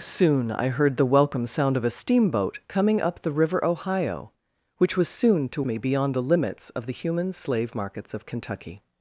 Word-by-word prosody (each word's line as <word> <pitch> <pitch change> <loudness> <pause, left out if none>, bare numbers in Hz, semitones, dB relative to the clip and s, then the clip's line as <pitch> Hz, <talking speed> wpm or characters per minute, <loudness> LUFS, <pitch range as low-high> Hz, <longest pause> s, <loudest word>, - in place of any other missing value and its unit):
Soon 140 - +2
I 120 +4 -1
heard 140 0 +2
the 140 - +4
welcome 140 -1 +3
sound 135 +2 0
of 120 - -2
a 120 - +1
Steamboat 245 - +1
coming 210 +2 +2
up 170 -2 -2
the 165 - -2
river 160 +4 +1
Ohio, 185 0 -2 0.5
which 180 +1 +2
was 175 -2 +4
soon 210 - +3
to 145 - -4
me 115 -3 -3
beyond 135 +2 -1
the 130 - +1
limits 160 +3 0
of 125 -1 -8
the - - -3
human 170 +6 -3
slave 120 -9 -3
markets 100 0 -7
of 110 +1 -9
Kentucky. 100 -6 -9
140 Hz, 195 wpm, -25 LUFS, 120-175 Hz, 0.5 s, the